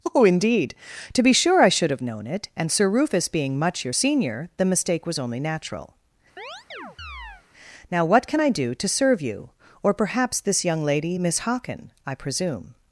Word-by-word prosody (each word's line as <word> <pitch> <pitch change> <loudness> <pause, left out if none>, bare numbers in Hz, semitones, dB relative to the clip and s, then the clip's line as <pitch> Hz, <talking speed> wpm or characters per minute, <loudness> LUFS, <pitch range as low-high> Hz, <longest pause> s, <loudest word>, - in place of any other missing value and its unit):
"Oh, 275 - +6
indeed! 210 +4 +3 0.4
To 255 - +3
be 255 0 +7
sure, 355 +7 +5
I - - +9
should 170 -2 +2
have 135 -2 -4
known 110 -3 -8
it, 190 +8 -7
and 165 -2 -3
Sir 205 -2 +3
Rufus 220 - +1
being 135 -5 -3
much 175 +2 -2
your 125 - -6
senior, 245 - 0
the 185 - 0
mistake 180 -2 0
was 165 -3 -3
only 120 -1 -6
natural. 155 +1 -7 2.0
Now 170 -1 +1
what 225 +10 +4
can 305 - -1
I 305 -2 +3
do 130 - -2
to 200 - -4
serve 260 - +2
you, 120 0 -8 0.3
or 200 0 +2
perhaps 230 +4 -1
this 195 -2 0
young 160 -3 -1
lady 150 +5 -1
Miss 175 -2 0
Hockin, 240 +2 -6 0.2
I 135 - -6
presume?" 150 -1 -6
175 Hz, 180 wpm, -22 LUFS, 150-225 Hz, 2.0 s, I